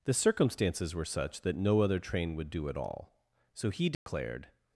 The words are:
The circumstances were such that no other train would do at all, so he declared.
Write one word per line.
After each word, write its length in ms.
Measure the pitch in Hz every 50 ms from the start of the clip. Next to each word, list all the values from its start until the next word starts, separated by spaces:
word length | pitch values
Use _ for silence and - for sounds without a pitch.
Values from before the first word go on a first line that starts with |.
| _
The 80 | - 127
circumstances 800 | - - 220 226 - 156 117 - - 110 90 80 - 90 80 87
were 100 | 85 80
such 360 | - - 85 71 73 - -
that 140 | - 92 82
no 260 | 73 95 104 104 107
other 180 | 104 95 98 90
train 360 | - - - 90 85 82 80
would 140 | 80 80 76
do 200 | 82 82 76 71
at 80 | 67
all, 460 | 71 62 50 50 - - _ _ _ _ _ _ _ _ _ _
so 160 | - - 107
he 180 | - - 170
declared. 640 | 175 147 - _ - - 76 62 58 58 64 - - _ _ _ _ _